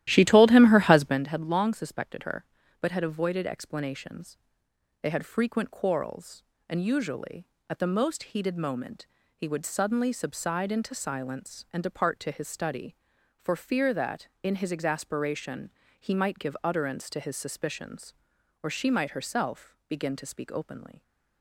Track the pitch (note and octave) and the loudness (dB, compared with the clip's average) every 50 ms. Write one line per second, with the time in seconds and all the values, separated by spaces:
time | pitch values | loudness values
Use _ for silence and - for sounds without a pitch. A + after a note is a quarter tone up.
0 | _ - - - F#3+ - - G#3+ A3+ A3+ A#3 B3 A#3+ A3 A3 G#3+ F#3 - E3+ D3+ | _ 4 6 6 6 10 10 10 10 12 12 10 10 10 10 8 10 10 8 8
1 | C#3 - C#3 C3+ C#3 C#3+ D#3+ D#3+ D#3+ D#3+ E3 F3+ G3+ A3+ A3 - E3 - - - | 8 2 -2 -2 -2 -2 -4 -6 -2 0 0 0 0 0 -2 -4 -8 -10 -8 -10
2 | - _ - - - - - - - _ _ _ _ _ _ _ - F3 F3 F#3 | -8 _ -10 -10 -8 -8 -8 -8 -12 _ _ _ _ _ _ _ -4 -4 -2 -2
3 | E3+ D#3+ D#3 D#3+ E3+ F3 F3+ F#3 F#3 - - - - _ - D3+ D3 C3+ C3+ - | -4 -4 -2 -2 -2 -2 -2 -2 -4 -4 -8 -10 -10 _ -6 -6 -6 -6 -8 -10
4 | - - - E3+ F3 - - _ _ _ _ _ _ _ _ _ _ _ _ _ | -12 -14 -14 -16 -16 -18 -20 _ _ _ _ _ _ _ _ _ _ _ _ _
5 | - D3+ E3 D3 - - - - A#3 A#3 - A3+ - - - - - F#3+ F3 D3 | -4 -2 -2 -2 -4 -2 -2 -2 -2 0 0 -4 -4 -4 -6 -2 0 0 0 0
6 | - - - - F3 - - - _ _ _ _ _ - E3 E3+ F3+ G#3+ C4 D4 | -2 -4 -8 -12 -16 -20 -20 -20 _ _ _ _ _ -6 -4 -4 -2 0 0 0
7 | A#3 D#3 B2+ B2+ - - - E3+ - _ _ _ _ - D#3+ _ F3+ F3+ F#3 G#3 | -2 -4 -6 -8 -10 -12 -14 -16 -18 _ _ _ _ -10 -4 _ -2 0 2 2
8 | B3+ D#4+ - - - - - G#3 F#3 F#3+ F3+ E3+ D#3+ C#3+ C3 B2 B2+ - - - | 0 0 -2 -6 -14 -8 -6 -4 -4 -4 -4 -2 -4 -4 -4 -6 -8 -10 -14 -18
9 | - _ _ _ _ _ _ _ E3 D3+ D3+ D3 D#3+ - - - G3 G#3 A#3 A#3+ | -20 _ _ _ _ _ _ _ -6 -4 -4 -6 -6 -6 -2 -2 0 0 0 0
10 | B3 B3+ A#3+ - - D3+ - - - E3+ E3 F3 F#3+ G3 G#3+ A3+ A3 - C4 - | 0 -2 -2 -4 -6 -8 -8 -6 -4 -4 -2 -2 -2 -2 -2 -4 -4 -6 -10 -8
11 | - D3+ C3+ C3 C3 B2+ C3 C3 - - - - - _ - F3 E3+ F#3 _ - | -6 -6 -6 -6 -6 -6 -8 -10 -12 -16 -20 -20 -18 _ -8 -6 -6 -6 _ 0
12 | F#3 E3+ - _ - D#3 D3 - D3+ - - - E3 D#3 B2+ - - - _ _ | 0 0 0 _ -8 -8 -6 -6 -10 -10 -6 -6 -6 -4 -4 -6 -10 -14 _ _
13 | _ _ _ _ _ _ _ _ _ - F3+ - - - B3+ B3+ C4+ C4+ A#3 E3 | _ _ _ _ _ _ _ _ _ -4 -4 -4 -2 -4 -2 0 0 0 0 -2
14 | B2 A#2+ - - - _ _ _ - F#3+ G3+ F#3 G3 F3+ F3+ D#3+ D#3+ D#3+ D3+ D#3 | -4 -4 -6 -10 -14 _ _ _ -4 -2 -2 -2 -2 -4 -4 -2 -2 -2 -2 -2
15 | - _ D#3 D3 D3 D3 D3 - - C#3+ B2+ C3+ C#3 - _ _ _ _ _ _ | -4 _ -4 -2 -2 -2 -4 -6 -8 -10 -10 -10 -12 -16 _ _ _ _ _ _
16 | - - F#3+ F#3+ F#3+ G3+ - - - D3+ C#3+ - - E3+ E3+ E3 D3 C3+ C3 - | -4 -2 0 0 0 0 -2 -4 -6 -6 -6 -2 -4 -2 0 0 -2 -2 -4 -8
17 | - - - D3+ - D3 C3+ - - C#3 - - - D3+ - - - - - - | -10 -8 -10 -8 -6 -6 -8 -8 -10 -10 -8 -6 -6 -6 -6 -8 -12 -14 -14 -16
18 | - - _ _ _ _ _ _ _ _ _ _ - D#3 - - - C4 B3+ F#3+ | -18 -20 _ _ _ _ _ _ _ _ _ _ -8 -6 -4 0 0 2 2 2
19 | D3+ C3+ - C3+ - - - - F3 B2+ - - - - _ _ _ _ D#3 D3+ | 0 -2 -4 -8 -8 -4 -2 -2 -2 -2 -6 -10 -16 -20 _ _ _ _ -6 -4
20 | - C#3 C3+ - - - - - B2+ - - - D#3+ - C3+ - - - - - | -2 -4 -4 -4 -8 -14 -12 -12 -12 -6 -6 -8 -6 -8 -14 -14 -14 -18 -20 -20
21 | _ _ _ _ _ _ _ _ | _ _ _ _ _ _ _ _